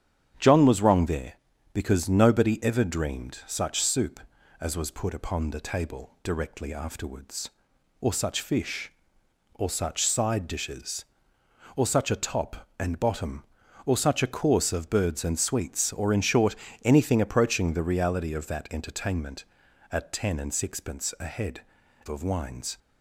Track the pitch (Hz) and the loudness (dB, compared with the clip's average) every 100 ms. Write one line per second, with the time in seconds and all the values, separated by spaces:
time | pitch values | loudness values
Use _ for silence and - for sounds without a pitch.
0 | _ _ _ - 131 151 139 98 107 92 | _ _ _ 2 6 8 8 8 6 6
1 | 82 76 62 - _ _ _ 104 - 95 | 4 0 -6 -18 _ _ _ -6 0 0
2 | 82 95 113 113 110 110 113 117 98 82 | 4 6 6 6 2 2 0 0 0 0
3 | 76 65 62 - - - 85 - - 139 | -2 -4 -10 -14 -12 -6 -4 -2 -2 0
4 | 98 - - _ _ _ 82 82 76 - | -2 -6 -20 _ _ _ -6 -4 -6 -6
5 | 98 80 - 87 78 73 - 95 80 65 | -6 -6 -4 -2 -2 -6 -6 -6 -6 -8
6 | 62 _ - 80 76 - 73 73 78 - | -14 _ -4 -4 -4 -6 -10 -8 -10 -8
7 | 78 65 - - - _ _ _ _ _ | -10 -12 -12 -12 -12 _ _ _ _ _
8 | 123 - 104 - - 127 - - - _ | -2 -2 -4 -4 -2 -2 -2 -10 -12 _
9 | _ _ _ _ _ - 95 - 85 - | _ _ _ _ _ -6 -4 -2 -4 -2
10 | - - 110 110 85 78 - 67 - - | 0 0 0 0 -4 -8 -8 -10 -10 -10
11 | - _ _ _ _ _ - - 120 139 | -12 _ _ _ _ _ -10 -2 2 2
12 | - 107 - 110 78 - - - 92 82 | 0 -2 -2 -4 -6 -10 -16 -6 -4 0
13 | 117 95 73 69 _ _ _ - - 123 | -2 -2 -8 -8 _ _ _ -10 0 2
14 | 151 - 139 - 156 107 - 87 82 107 | 2 2 -2 0 2 2 2 -4 0 0
15 | 90 78 87 82 - 127 87 - - - | 2 -2 -4 -2 0 -2 -2 -4 -4 -2
16 | 104 101 - 127 107 - - - 113 147 | 2 2 4 4 4 0 -18 -4 6 6
17 | - 117 104 123 117 - 90 82 82 90 | 6 2 4 2 2 2 0 0 0 0
18 | 90 90 82 76 - 76 - 78 - - | 0 0 -4 -6 -6 -8 -6 -8 -8 -6
19 | 107 90 71 67 - _ _ _ _ 85 | -4 -4 -6 -12 -18 _ _ _ _ -6
20 | - - 104 78 71 - 95 - - 69 | -6 -6 -2 -2 -4 -6 -6 -8 -12 -8
21 | - - 80 - 98 - _ _ _ _ | -10 -8 -12 -6 -6 -8 _ _ _ _
22 | - 73 90 92 67 64 - - _ _ | -10 -6 -4 -4 -6 -10 -10 -12 _ _